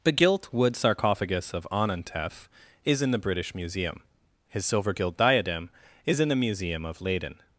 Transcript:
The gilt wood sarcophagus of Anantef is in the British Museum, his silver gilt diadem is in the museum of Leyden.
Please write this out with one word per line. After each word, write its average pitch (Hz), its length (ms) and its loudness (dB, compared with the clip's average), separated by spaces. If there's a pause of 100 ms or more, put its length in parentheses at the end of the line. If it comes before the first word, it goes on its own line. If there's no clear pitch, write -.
The 165 80 6
gilt 180 400 2
wood 120 240 2
sarcophagus 101 760 2
of 85 180 -6
Anantef 92 760 -4 (360)
is 143 200 0
in 131 80 0
the 120 80 0
British 92 340 -2
Museum, 90 480 -6 (460)
his 101 180 -6
silver 101 280 0
gilt 90 240 -2
diadem 92 520 2 (360)
is 147 160 2
in 151 80 2
the 135 80 2
museum 92 480 -2
of 82 160 -8
Leyden. 90 400 -4 (160)